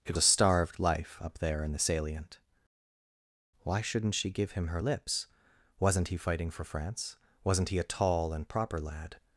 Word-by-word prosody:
It - - -4
a - - 0
starved 90 -4 +7
life - - 0
up 80 0 -10
there 75 -2 -2
in 75 - -4
the 75 - -6
salient... 80 0 -1 1.2
Why 100 +4 -1
shouldn't 110 -2 -1
she 95 - +1
give 100 +1 -3
him 90 -4 -4
her 85 0 -4
lips? - - -1 0.5
Wasn't 95 -2 +3
he 90 - -4
fighting 85 -1 -3
for 80 - -9
France? 100 +9 -6 0.3
Wasn't 95 -1 +2
he 95 - -1
a 85 - -1
tall 85 -3 +1
and 75 -1 -7
proper 110 -7 -2
lad? 75 +1 -10
85 Hz, 180 wpm, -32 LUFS, 80-95 Hz, 1.2 s, starved